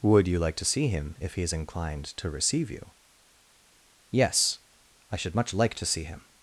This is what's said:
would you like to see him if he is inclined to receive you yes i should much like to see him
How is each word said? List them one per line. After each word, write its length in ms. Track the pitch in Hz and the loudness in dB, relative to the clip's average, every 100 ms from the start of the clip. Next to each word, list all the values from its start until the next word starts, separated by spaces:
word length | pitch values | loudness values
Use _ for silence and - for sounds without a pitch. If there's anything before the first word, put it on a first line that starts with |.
would 240 | 104 104 90 | 8 8 6
you 120 | 87 | 2
like 160 | 82 | 0
to 100 | - | 0
see 220 | - - 143 | -2 0 0
him 280 | 82 73 80 | 0 -4 -6
if 160 | 80 | -6
he 80 | - | -4
is 80 | 85 | -4
inclined 540 | 80 78 90 82 73 | -4 -6 -6 -6 -6
to 240 | 71 - 90 | -10 -8 -8
receive 420 | 76 - 151 139 | -2 -2 0 -4
you 220 | - - - _ _ _ _ _ _ _ _ _ _ _ | -8 -14 -20 _ _ _ _ _ _ _ _ _ _ _
yes 500 | 123 113 - - - _ - _ _ _ | 2 4 2 0 -4 _ -20 _ _ _
i 60 | - | -8
should 180 | 90 | -4
much 180 | 95 117 | -2 -2
like 220 | 95 113 | 0 0
to 100 | - | 0
see 200 | 85 - | -4 -4
him 200 | 80 82 - _ | -6 -14 -18 _